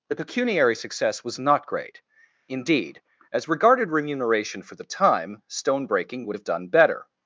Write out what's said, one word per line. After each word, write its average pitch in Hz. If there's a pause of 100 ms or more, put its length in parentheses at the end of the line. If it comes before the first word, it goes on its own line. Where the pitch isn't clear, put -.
The 147
pecuniary 165
success -
was 120
not 135
great. - (460)
Indeed, 131 (300)
as 123
regarded 214
remuneration 127
for -
the -
time, 101
stone 139
breaking 110
would 104
have 101
done 90
better. 156 (180)